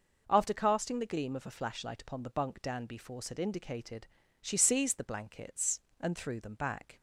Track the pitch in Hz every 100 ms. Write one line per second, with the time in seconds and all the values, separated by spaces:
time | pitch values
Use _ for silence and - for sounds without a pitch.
0 | _ _ - 202 208 208 214 214 - 247
1 | 226 165 131 135 123 - 120 - 113 117
2 | - 131 117 147 135 - 135 123 117 113
3 | - 127 - 120 190 185 - 120 - 113
4 | - _ _ _ - 202 - 254 277 -
5 | - 107 110 - - - - - _ _
6 | 170 170 - 117 104 107 139 110 - -